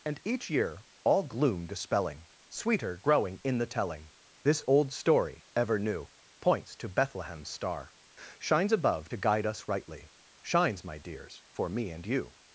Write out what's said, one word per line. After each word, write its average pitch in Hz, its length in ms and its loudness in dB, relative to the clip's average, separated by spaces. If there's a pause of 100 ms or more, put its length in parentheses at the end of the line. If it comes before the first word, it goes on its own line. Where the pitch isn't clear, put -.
"And 147 220 -4
each 247 240 -2
year, 101 380 0 (180)
all 156 160 4
gloom 117 460 0
dispelling. 82 600 -2 (240)
Sweeter 113 480 -2
growing 110 440 2
in 127 160 0
the 117 80 0
telling. 82 460 -4 (320)
This 151 200 4
old 139 280 4
story, 95 640 2
ever 113 200 2
new, 101 300 -2 (320)
Points - 380 0
to 110 120 -8
Bethlehem's 92 600 -4
star 80 440 -6 (460)
Shines 175 320 2
above 120 380 2
to 104 180 -8
guide 107 220 4
us 107 220 -4
rightly, 92 440 -6 (300)
Shines, 151 420 2
my 80 140 -8
dears, 76 520 -12
for 90 200 -2
me 104 200 -2
and 85 160 -10
you. 107 300 -4 (180)